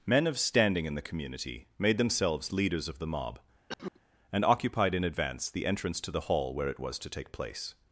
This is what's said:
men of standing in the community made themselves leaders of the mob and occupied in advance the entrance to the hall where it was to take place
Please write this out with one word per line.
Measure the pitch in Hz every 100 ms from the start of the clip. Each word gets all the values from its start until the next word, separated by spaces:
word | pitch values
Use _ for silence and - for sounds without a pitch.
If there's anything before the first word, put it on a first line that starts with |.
men | - 127 165
of | 135
standing | - 123 107 90
in | 80
the | 73
community | - 82 67 64 64 58 - -
made | 104 110
themselves | 120 - 92 78 -
leaders | 98 98 82 80
of | 76
the | 80
mob | 78 60 62 _ _ _ - 180 _ _ _ _
and | 101
occupied | 104 117 127 117 98
in | 90
advance | 90 78 71 64 -
the | 90 90
entrance | 98 92 85
to | -
the | 78
hall | - 80 65
where | 67 69
it | 65
was | 64 62
to | -
take | - 67
place | - 60 50 - - _